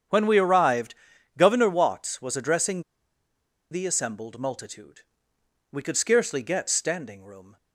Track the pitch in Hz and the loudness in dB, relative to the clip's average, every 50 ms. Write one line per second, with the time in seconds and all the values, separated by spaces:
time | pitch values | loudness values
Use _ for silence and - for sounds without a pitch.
0 | _ _ - 214 214 214 214 202 190 180 185 185 170 139 123 120 113 - - _ | _ _ 0 2 4 6 4 4 6 6 4 6 6 4 2 0 -2 -8 -16 _
1 | _ _ _ _ _ _ _ 131 165 202 226 247 240 208 175 175 170 120 92 - | _ _ _ _ _ _ _ 4 4 4 4 2 0 0 2 2 2 0 0 -4
2 | - - - - 127 127 - 139 117 139 160 165 - - 190 180 165 _ _ _ | -10 -12 -12 -10 -10 -8 -8 -6 -2 -2 -2 -2 -2 -4 -6 -8 -10 _ _ _
3 | _ _ _ _ _ _ _ _ _ _ _ _ _ _ 156 180 185 180 - - | _ _ _ _ _ _ _ _ _ _ _ _ _ _ -8 -6 -4 -4 -4 -4
4 | 135 117 110 101 110 113 110 117 131 135 123 - 113 104 - - 104 71 _ - | -4 -6 -8 -10 -14 -14 -10 -6 -6 -6 -6 -8 -14 -16 -16 -18 -18 -20 _ -20
5 | _ _ _ _ _ _ _ _ _ _ _ _ _ _ - 143 139 160 156 - | _ _ _ _ _ _ _ _ _ _ _ _ _ _ -12 -8 -6 -4 -4 -4
6 | - - 226 240 - - - 139 117 147 175 185 - - - - - 160 170 185 | 2 4 4 4 4 2 -6 -6 -4 -2 -4 -4 -2 -2 -4 -2 -2 -4 -6 -4
7 | 143 110 101 98 95 101 98 95 92 98 110 _ _ _ | -8 -14 -16 -18 -20 -20 -20 -20 -20 -20 -20 _ _ _